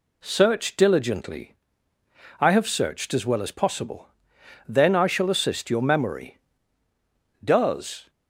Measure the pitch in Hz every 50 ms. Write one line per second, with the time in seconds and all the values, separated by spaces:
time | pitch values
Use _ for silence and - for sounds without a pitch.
0 | _ _ _ _ - - - - 190 220 233 - - - - - 190 202 190 156
1 | 117 120 110 87 - - 87 - - _ _ _ _ _ _ _ _ _ _ _
2 | _ _ _ _ - - - _ 143 165 185 220 214 - - - 120 78 76 -
3 | - - - 123 101 120 120 107 101 90 - - - 190 - - - 117 - -
4 | - _ _ _ _ _ _ _ - - - - _ - 110 127 143 180 196 180
5 | 180 185 - - 185 185 190 - - 123 92 - - - 120 117 127 139 151 156
6 | 127 98 73 65 - - _ _ _ _ _ _ _ _ _ _ _ _ _ _
7 | _ _ _ _ _ _ _ _ - - 160 226 240 151 78 69 - - - -
8 | - _ _ _ _